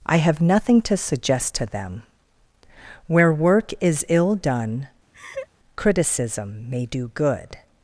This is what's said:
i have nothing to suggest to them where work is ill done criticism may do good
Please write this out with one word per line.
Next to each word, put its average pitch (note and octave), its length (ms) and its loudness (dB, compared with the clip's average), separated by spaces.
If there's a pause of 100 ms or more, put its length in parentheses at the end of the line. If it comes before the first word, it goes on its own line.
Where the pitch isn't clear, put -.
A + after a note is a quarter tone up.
i E3 120 2
have D#3+ 240 2
nothing G#3+ 420 4
to G3+ 140 0
suggest - 580 -2
to B2 100 -2
them G2 380 -10 (1040)
where E3 260 4
work F3 460 2
is D#3+ 300 0
ill E3+ 260 2
done B2 520 -4 (880)
criticism A2+ 920 -2
may B2 180 -6
do B2 280 -8
good B2+ 440 -2 (260)